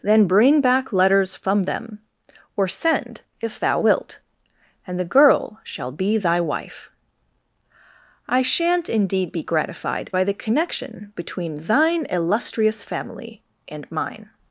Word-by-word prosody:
Then 215 0 +5
bring 235 - +5
back 260 0 +2
letters 190 0 +3
from 195 +1 0
them, 215 +3 -5 0.6
or 195 -1 +1
send 245 - -1 0.2
if 230 -1 -6
thou - - +1
wilt, - - +1 0.7
and 180 0 -5
the 180 - -1
girl 260 0 +4
shall 125 - -7
be 190 +10 0
thy 175 -4 +1
wife. 160 -4 -6 1.4
I 255 +3 +2
shan't 340 +6 +1
indeed 190 -5 0
be 165 - -4
gratified 165 +1 -3
by 185 0 +1
the 200 - 0
connection 230 - -3
between 165 -3 -6
thine 315 +6 +2
illustrious 215 +5 +1
family - - -8 0.3
and - - -10
mine." - - -6
210 Hz, 130 wpm, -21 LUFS, 185-250 Hz, 1.4 s, Then